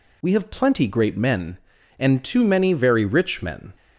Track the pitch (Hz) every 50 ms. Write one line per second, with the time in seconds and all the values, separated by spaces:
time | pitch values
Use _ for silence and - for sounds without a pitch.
0 | _ _ _ _ - 180 190 220 - - - - - 269 262 - 143 101 - 117
1 | 110 107 - 101 113 135 123 95 85 80 87 - _ _ _ _ _ _ _ -
2 | 127 135 135 127 131 - - - 240 202 190 190 190 185 180 143 123 127 120 113
3 | 107 98 107 165 180 - - - - 85 69 50 50 95 - _ _ _ _